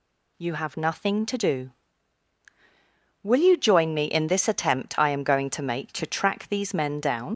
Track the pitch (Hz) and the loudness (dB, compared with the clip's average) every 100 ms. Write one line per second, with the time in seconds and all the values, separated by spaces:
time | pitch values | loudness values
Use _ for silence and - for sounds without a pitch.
0 | _ _ _ _ 170 156 156 - 160 160 | _ _ _ _ -6 -4 -6 -2 -4 -2
1 | 202 208 220 247 180 131 131 _ _ _ | -2 -2 -2 0 0 0 -6 _ _ _
2 | _ _ _ _ _ _ _ _ _ _ | _ _ _ _ _ _ _ _ _ _
3 | _ _ 196 254 359 359 - 185 160 156 | _ _ 0 4 6 4 6 4 4 0
4 | 151 156 156 190 - 143 - 131 - - | 0 0 0 0 0 0 0 0 -2 0
5 | 151 143 139 139 139 - 139 123 - - | 0 0 0 0 0 -4 -4 -4 -6 -8
6 | 160 - 196 - - 202 202 175 147 147 | -8 -2 -2 -2 -6 -6 -4 -4 -2 -2
7 | 147 120 127 | -2 -4 -6